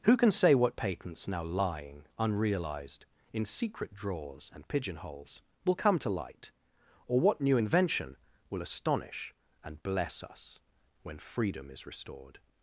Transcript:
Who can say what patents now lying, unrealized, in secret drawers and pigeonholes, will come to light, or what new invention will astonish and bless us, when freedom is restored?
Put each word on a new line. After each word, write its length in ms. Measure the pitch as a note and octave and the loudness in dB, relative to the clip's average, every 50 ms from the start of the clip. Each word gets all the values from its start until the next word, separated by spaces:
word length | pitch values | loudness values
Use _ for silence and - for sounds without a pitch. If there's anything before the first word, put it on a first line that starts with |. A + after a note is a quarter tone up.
| - | 6
Who 140 | A3 B3+ | 6 6
can 140 | B3+ A#3+ A3 | 8 6 4
say 240 | F#3+ - - E3+ C#3+ | 6 6 8 8 8
what 200 | B2 B2 A#2+ - | 8 6 2 2
patents 520 | - - G2+ F2 - - F2+ E2 - - | -2 -4 -4 -4 -4 -8 -10 -10 -6 -6
now 160 | - F#2+ F2 E2 | -4 -2 -2 -2
lying, 600 | E2 F2 F#2+ G2 F2+ E2 D2+ D2 C#2+ C#2+ D2 D2 _ _ | -2 0 0 0 0 0 -4 -8 -10 -14 -16 -18 _ _
unrealized, 880 | - A2+ A2 G#2 G2+ A2 G#2+ G2+ F2+ E2+ D#2 D2+ D2 C#2+ C#2 - - - _ _ _ _ _ - | -2 0 0 2 2 2 2 0 0 -2 -4 -4 -6 -8 -10 -14 -18 -20 _ _ _ _ _ -4
in 120 | A2 G#2+ | -4 -2
secret 480 | - - - A#3 G#3+ - - - F#2 - | -2 -2 -2 -2 -4 -4 -6 -8 -8 -8
drawers 560 | G2+ G2 G2+ F#2 D#2+ D2 C#2+ C2+ C#2 - - - | -6 -4 -4 -4 -4 -6 -8 -10 -10 -12 -12 -12
and 140 | D2+ D2 | -14 -10
pigeonholes, 760 | _ - C#3+ - G2 E2 D#2+ - D#2+ D2 C#2+ C#2+ - - - _ _ _ _ _ | _ -2 -2 -2 -2 -8 -8 -10 -10 -10 -12 -14 -14 -16 -18 _ _ _ _ _
will 120 | F3+ F3+ | -2 -2
come 240 | - - G#3+ F#3+ D#3 | 4 4 4 4 4
to 100 | - A2+ | 0 0
light, 420 | G2 E2+ C2 A#1+ - _ - - _ _ _ _ _ _ _ _ _ _ _ | -2 -2 -4 -8 -12 _ -20 -20 _ _ _ _ _ _ _ _ _ _ _
or 120 | - B2 B2+ | 0 2 4
what 200 | D3+ G3 - - | 4 4 2 4
new 180 | C#3 C#3 C3+ | 2 4 4
invention 640 | A#2+ A2 G#2 D#3 F3+ F#3 D#3 - - - C2+ C2 _ _ _ _ _ _ _ | 4 4 4 4 4 4 4 0 -4 -4 -6 -10 _ _ _ _ _ _ _
will 140 | G2+ F2+ | -6 -4
astonish 720 | E2+ - - - _ D#3 D3 G#2 B1 - - - - - _ _ _ _ _ _ - | -4 -4 -4 -2 _ 0 0 0 0 -6 -12 -12 -12 -12 _ _ _ _ _ _ -12
and 180 | D#2 D#2 D#2 | -12 -12 -6
bless 400 | _ G2 F#2+ G2 E2+ D#2+ - - | _ -2 0 0 0 -2 -4 -8
us, 380 | - - - - - - - - _ _ _ _ _ _ _ _ | -10 -12 -14 -18 -18 -18 -20 -20 _ _ _ _ _ _ _ _
when 160 | _ E2 D#2 D2+ | _ -10 -10 -10
freedom 500 | - - - B2 A2+ G2+ D#2+ C#2 C#2 C2+ | -12 -6 0 0 2 2 0 -2 -10 -10
is 160 | C2+ - - | -14 -12 -12
restored? 540 | D2 - - - - C#2+ C2+ C2+ C2+ C2 - _ _ _ _ | -10 -10 -10 -10 -10 -12 -12 -14 -18 -20 -20 _ _ _ _